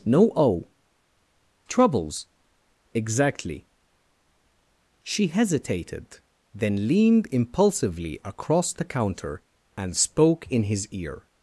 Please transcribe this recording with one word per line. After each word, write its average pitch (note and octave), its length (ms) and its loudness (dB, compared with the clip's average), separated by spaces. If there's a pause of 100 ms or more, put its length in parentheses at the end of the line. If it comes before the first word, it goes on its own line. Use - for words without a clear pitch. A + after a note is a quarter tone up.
"No D#3+ 300 6
o, G#2 320 0 (1000)
troubles, A#2+ 600 0 (680)
exactly." A2 720 -2 (1400)
She - 240 -2
hesitated, D3+ 920 -4 (360)
then G#2 340 0
leaned A3 420 4
impulsively A#2 960 0
across D#3 480 -2
the - 120 -8
counter F#2+ 580 -4 (340)
and F#2 200 -6
spoke D#3+ 540 2
in A#2 140 0
his G2+ 240 -2
ear. D#2+ 380 -10 (160)